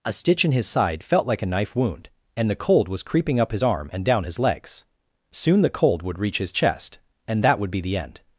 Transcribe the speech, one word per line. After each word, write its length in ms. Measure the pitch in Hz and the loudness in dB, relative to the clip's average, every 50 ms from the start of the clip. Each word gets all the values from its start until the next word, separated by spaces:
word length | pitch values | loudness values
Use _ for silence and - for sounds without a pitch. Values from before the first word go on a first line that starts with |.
| _ | _
A 100 | 113 110 | -4 -4
stitch 300 | - - 170 175 - - | 0 2 2 2 2 2
in 80 | 160 | 2
his 160 | 135 127 110 | 2 2 0
side 360 | - - 135 107 87 80 80 - | 0 0 0 0 0 -2 -6 -2
felt 240 | - 170 185 - | 0 0 0 2
like 140 | 123 113 - | 0 -4 -2
a 40 | 107 | -2
knife 300 | 92 90 95 107 - - | -2 -2 -2 -2 -2 -2
wound, 340 | 120 131 104 78 64 - - _ _ _ _ _ | -2 -2 -2 -4 -8 -16 -20 _ _ _ _ _
and 140 | 117 113 107 | -2 -2 -2
the 60 | 101 | -2
cold 320 | - - - 196 147 98 | -2 2 2 4 4 2
was 160 | 92 95 92 - | 0 -6 -8 -6
creeping 360 | - - 165 165 160 135 120 | -2 -2 0 0 0 0 0
up 120 | 117 - | 0 0
his 120 | 113 98 | 0 -2
arm 280 | 123 123 101 71 73 76 | 0 0 0 -2 -6 -8
and 140 | 90 98 95 | -8 -4 0
down 180 | 131 123 107 87 | 0 0 0 0
his 160 | 82 82 - | -4 -4 -2
legs. 460 | 127 123 85 - - - - - _ _ _ _ _ _ _ _ _ _ | 0 0 -2 -2 -8 -16 -16 -16 _ _ _ _ _ _ _ _ _ _
Soon 300 | - - - 156 180 208 | -8 -2 2 4 4 4
the 80 | 180 - | 4 2
cold 320 | - - 170 139 92 82 | 2 2 2 4 4 2
would 160 | 85 92 87 | -2 -6 -4
reach 200 | 87 104 104 - | -2 -2 -2 -2
his 140 | - 98 87 | -2 -6 -4
chest, 480 | - - 160 104 71 - - - - - _ _ _ _ _ | -2 0 0 0 0 0 -8 -8 -8 -16 _ _ _ _ _
and 160 | - 113 110 104 | -2 -2 2 4
that 160 | 135 135 98 | 4 2 2
would 100 | 104 95 | 0 -4
be 120 | 92 98 | -4 -4
the 160 | 90 92 95 | -2 -2 -4
end. 240 | 92 73 65 - - _ _ _ | -4 -4 -8 -14 -20 _ _ _